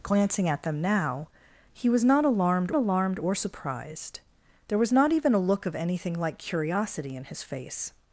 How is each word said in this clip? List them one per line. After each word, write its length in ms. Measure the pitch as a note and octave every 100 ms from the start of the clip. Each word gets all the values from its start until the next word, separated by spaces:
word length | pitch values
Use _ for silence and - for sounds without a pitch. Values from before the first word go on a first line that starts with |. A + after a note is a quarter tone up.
Glancing 460 | - G3+ G3 - F3+
at 140 | C#3+
them 180 | E3 D3+
now, 460 | F3+ G#3 D3+ C3 D#3 _ _ _ _
he 160 | - A#3+
was 160 | A#3+
not 220 | A#3+ C#4+
alarmed 460 | D4 G#3+ F3+ F3+ F3+
alarmed 440 | D#4 A3 F#3 F#3+ F#3
or 160 | E3
surprised; 880 | G3 F#3+ - D3 B2 C#3 D#3+ - - _ _ _ _ -
there 100 | G#3
was 140 | A#3
not 200 | B3+ D4
even 220 | D#4+ C#4+
a 60 | G#3
look 260 | F3+ G3 F3+
of 80 |
anything 400 | D#3 E3+ F3+ F3+
like 240 | E3+ E3 -
curiosity 800 | - E3+ D#3 F#3 G#3+ - C#3 C3
in 80 |
his 180 | C3+ D3+
face. 500 | - C3+ B2+ - - _ _